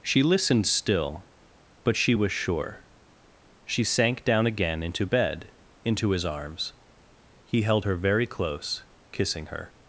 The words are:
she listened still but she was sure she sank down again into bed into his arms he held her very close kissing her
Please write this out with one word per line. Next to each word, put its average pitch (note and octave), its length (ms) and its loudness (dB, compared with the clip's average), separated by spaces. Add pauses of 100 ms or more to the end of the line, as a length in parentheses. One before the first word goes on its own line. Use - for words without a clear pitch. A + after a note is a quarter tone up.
she - 220 4
listened D3 440 4
still E2 560 0 (600)
but A#2 120 2
she - 180 2
was G#2 200 2
sure - 520 -4 (800)
she - 200 -2
sank A#2+ 400 0
down A2+ 220 4
again E2+ 360 -2
into F2+ 240 -2
bed F#2 480 -2 (320)
into A2 260 0
his F2+ 160 0
arms D2+ 480 -8 (720)
he A#2 160 0
held G#2+ 240 2
her G2+ 120 0
very G2 300 2
close - 580 -6 (280)
kissing D#2+ 360 -4
her D#2 280 -12 (140)